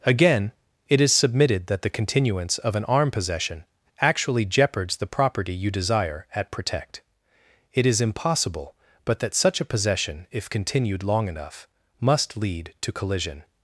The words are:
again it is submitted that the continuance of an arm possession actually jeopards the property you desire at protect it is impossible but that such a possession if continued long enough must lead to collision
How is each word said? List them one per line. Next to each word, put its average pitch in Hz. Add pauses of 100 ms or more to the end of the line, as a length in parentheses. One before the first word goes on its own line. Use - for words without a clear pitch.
again 127 (380)
it 139
is 139
submitted 120
that 98
the 104
continuance 101
of 107
an 107
arm 135
possession 85 (340)
actually 135
jeopards 98
the 101
property 101
you 95
desire 95 (100)
at 101
protect - (720)
it 127
is 117
impossible 107 (300)
but 117
that 113
such -
a 160
possession 98
if 110
continued 104
long 104
enough 78 (320)
must 139
lead 92
to -
collision 85 (200)